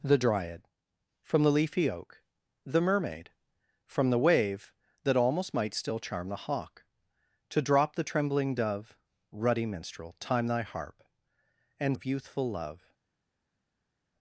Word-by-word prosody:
The 145 0 +6
dryad 100 -9 0 0.6
from 155 -1 +2
the 150 - +7
leafy 155 +2 +2
oak, 85 -10 -8 0.4
The 165 +5 +3
mermaid 175 - 0 0.6
from 135 -2 +1
the 120 - +4
wave; 105 - +3 0.3
That 135 -2 +3
almost 135 +10 +2
might 105 -2 -1
still 110 - -1
charm 90 -4 -6
the 100 0 -7
hawk - - -6 0.6
To 155 - +2
drop 145 +2 +4
the 165 -3 -2
trembling 140 -3 0
dove? 110 -2 -3 0.3
ruddy 115 +1 +1
minstrel, 85 -3 -9
time 120 +1 -1
thy 120 0 0
harp. 100 - -10 0.8
And 140 -2 0
of 130 - -6
Youthful 135 -1 -3
Love 80 -5 -8
125 Hz, 135 wpm, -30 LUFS, 105-145 Hz, 0.8 s, the